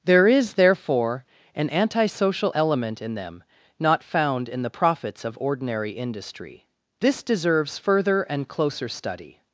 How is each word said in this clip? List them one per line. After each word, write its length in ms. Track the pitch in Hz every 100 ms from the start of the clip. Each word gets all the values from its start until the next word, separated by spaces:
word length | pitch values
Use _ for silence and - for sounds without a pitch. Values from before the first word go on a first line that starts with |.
There 240 | - 180 196
is, 260 | 269 226
therefore, 720 | - 185 190 - 131 117 127 _ _ _
an 160 | - 151
antisocial 840 | 160 220 226 220 - 190 185 202
element 460 | 151 156 139 117 110
in 140 | 113
them 280 | 110 87 87 _ _ _ _
not 240 | 160 160
found 460 | - 170 147 131 120
in 140 | 127
the 80 | 120
profits 560 | - 170 165 110 -
of 140 | 117 113
ordinary 520 | 135 135 131 110 107
industry. 760 | 98 123 107 - - 82 62 _ _ _ _
This 220 | 247 277
deserves 540 | - 214 170 160 147 -
further 460 | - 196 196 196
and 240 | - 143 135
closer 400 | - 147 - 120
study. 540 | - 107 87 78 _ _